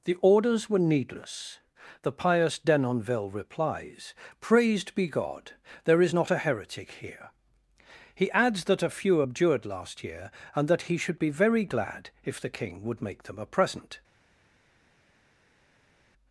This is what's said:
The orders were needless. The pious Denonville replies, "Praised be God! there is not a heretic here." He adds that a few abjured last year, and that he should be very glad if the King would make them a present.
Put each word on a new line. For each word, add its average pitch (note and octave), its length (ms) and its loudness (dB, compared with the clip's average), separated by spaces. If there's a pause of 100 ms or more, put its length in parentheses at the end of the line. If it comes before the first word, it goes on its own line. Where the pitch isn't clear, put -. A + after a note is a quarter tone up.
The F3 180 -2
orders G#3+ 460 4
were G#3 120 2
needless. - 800 -2 (420)
The C#3+ 100 -2
pious E3+ 460 2
Denonville B2 720 2
replies, G2+ 880 -6 (240)
"Praised A3 560 2
be G3 100 0
God! F2 460 -6 (320)
there E3 180 6
is F3 140 4
not E3+ 180 2
a E3 60 2
heretic G#2 540 -6
here." - 400 -16 (840)
He - 160 -2
adds G#3+ 320 2
that F#3+ 180 2
a E3 140 -2
few F3+ 260 2
abjured C3+ 460 0
last F#2 380 -10
year, F2 260 -12 (240)
and D3 140 0
that E3 140 2
he E3+ 160 -2
should D#3+ 200 -4
be D#3 240 -2
very A3+ 220 4
glad - 480 -6 (120)
if - 160 -8
the B2+ 100 -8
King F#2 340 -10
would A2+ 180 -6
make G2+ 220 -8
them G2 160 -14
a G#2 80 -10
present. - 500 -2 (2250)